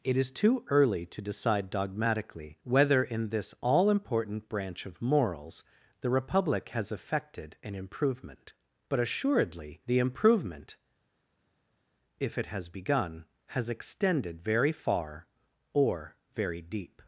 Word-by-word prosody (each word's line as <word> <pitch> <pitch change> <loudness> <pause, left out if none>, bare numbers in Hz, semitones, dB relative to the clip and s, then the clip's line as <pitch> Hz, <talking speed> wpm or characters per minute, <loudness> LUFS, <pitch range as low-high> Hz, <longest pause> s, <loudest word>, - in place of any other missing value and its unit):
It 130 -1 +1
is 130 -1 +2
too 215 - +3
early 135 -12 +5
to 90 - -11
decide 105 -1 -1
dogmatically 100 -5 -2
whether 135 +1 +5
in 115 -3 -3
this 105 -2 -2
all 165 +11 +5
important 115 - -1
branch 95 -5 -5
of 90 - -15
morals 115 - +1 0.4
the 125 - -1
Republic 140 +5 +1
has - - -3
effected 75 0 -5
an 105 -2 -8
improvement; 100 - -5 0.4
but 135 - +1
assuredly 85 - 0
the 125 +1 +3
improvement, 130 - +2 1.4
if - - -3
it - - -1
has 95 -5 -7
begun, 90 - -2 0.2
has 120 -3 -3
extended 120 - -1
very 115 - +3
far 80 - -3 0.5
or - - +1 0.2
very 85 0 -3
deep. 90 +2 -9
110 Hz, 125 wpm, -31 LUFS, 90-130 Hz, 1.4 s, early